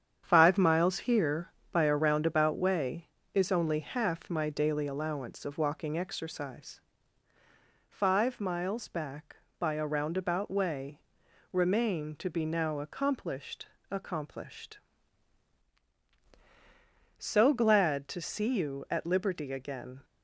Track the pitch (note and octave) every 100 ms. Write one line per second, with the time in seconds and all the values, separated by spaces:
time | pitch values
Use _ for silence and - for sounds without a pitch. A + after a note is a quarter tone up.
0 | _ _ - E3 E3 F#3+ F3 D#3+ F3 -
1 | - A#3 D3+ D3+ F3+ _ _ F3 D3+ D3
2 | D3+ D3+ D#3 D#3 D#3 - F#3 F3+ C3 E3
3 | - _ _ G3 F#3 F3+ D#3+ D#3 - B3
4 | G#3+ E3 - E3 D#3 D3 D3+ D3+ D3 C#3
5 | D#3 D3 A#2+ - C#3+ D3 D3 D3 D3+ D#3
6 | F#3 - D#3+ - C#3 B2+ - - _ _
7 | _ _ _ _ _ _ _ _ _ -
8 | G3 F#3+ A#3+ - G3 F3 F3+ A3+ - -
9 | D3 C#3+ _ - _ _ D#3+ D3+ D3+ D3
10 | D3+ F3 F#3 F3 G#3 G3 F#3 C#3 C#3 D3
11 | _ _ _ _ _ F3+ F3 G#3 A#3 E3+
12 | D3+ D3+ F3+ E3 D#3 E3 D#3+ D3 D3 -
13 | C#4 C#4 E3+ C3+ - - - _ _ G3
14 | - E3 C#3+ - - - - - _ _
15 | _ _ _ _ _ _ _ _ _ _
16 | _ _ _ - _ - - - _ _
17 | _ _ - G#3 B3 B3+ A3 G#3+ E3+ C#3+
18 | C#3 F3 - - G#3+ B3 D3 C#3 - E3+
19 | E3+ F#3 F#3+ E3+ C#3 C3+ C3 C3+ B2 C3
20 | - _